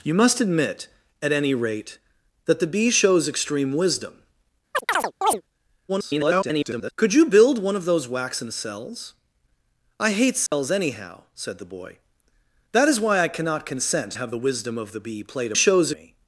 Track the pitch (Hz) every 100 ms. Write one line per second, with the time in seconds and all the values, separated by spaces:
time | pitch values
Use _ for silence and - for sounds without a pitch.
0 | 147 175 240 - 214 165 123 90 - _
1 | _ _ 147 147 143 131 117 107 - -
2 | _ _ _ _ - 160 170 196 233 226
3 | 196 180 147 - - 147 135 143 185 -
4 | 98 - _ _ _ _ _ 571 - 392
5 | - - 392 214 _ _ _ _ - 196
6 | - 147 147 180 165 151 - 117 113 -
7 | 220 254 320 202 247 247 190 202 170 170
8 | 123 127 127 - 117 - 110 104 127 233
9 | - _ _ _ _ _ _ _ _ _
10 | 214 202 262 - - 147 131 196 165 107
11 | 92 - _ - - 92 95 92 92 -
12 | _ _ _ _ _ _ _ 220 294 247
13 | 220 196 165 - 165 151 - 131 - 165
14 | 101 104 123 117 131 123 117 117 104 107
15 | 113 107 104 135 117 107 - 185 151 147
16 | - _